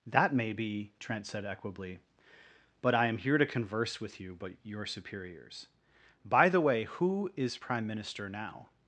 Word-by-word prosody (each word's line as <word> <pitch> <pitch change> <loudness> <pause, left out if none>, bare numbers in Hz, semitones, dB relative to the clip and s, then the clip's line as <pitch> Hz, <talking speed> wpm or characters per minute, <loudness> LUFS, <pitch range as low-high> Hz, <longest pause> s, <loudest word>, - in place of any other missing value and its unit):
"That - - +5
may 115 -4 +1
be," 105 -1 -5
Trent 110 -4 -6
said 105 0 -7
equably, 95 -2 -9 0.8
"but 125 -1 +4
I 120 0 +6
am 115 -1 0
here 135 +5 +3
to 145 - +6
converse 115 -4 -3
with 105 -1 -10
you 90 -2 -12
but 95 +1 -10
your 105 -1 -9
superiors. 100 -3 -10 0.6
By 175 - +8
the 185 -1 +5
way 115 -8 +3
who 185 - -1
is 125 -3 -2
prime 120 -3 -3
minister 105 -2 -7
now?" 105 +1 -10
110 Hz, 170 wpm, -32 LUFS, 100-120 Hz, 0.8 s, By